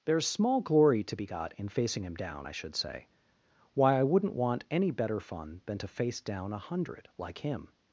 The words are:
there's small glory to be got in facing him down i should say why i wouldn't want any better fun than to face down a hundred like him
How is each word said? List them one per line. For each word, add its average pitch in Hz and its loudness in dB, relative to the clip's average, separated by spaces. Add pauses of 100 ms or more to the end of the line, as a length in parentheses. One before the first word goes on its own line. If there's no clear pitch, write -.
there's 156 2
small 247 2
glory 151 6
to - -6
be 104 -4
got 82 -6
in 101 -6
facing 117 0
him 87 -6
down 73 -8
i 71 -8
should 78 -10
say 65 -8 (680)
why 135 6
i 131 6
wouldn't 185 2
want 123 0
any 180 2
better 110 -2
fun 82 -10
than 104 -4
to 104 -6
face - -4
down 98 -6
a 104 -6
hundred - -6
like 87 -10
him 139 -6 (240)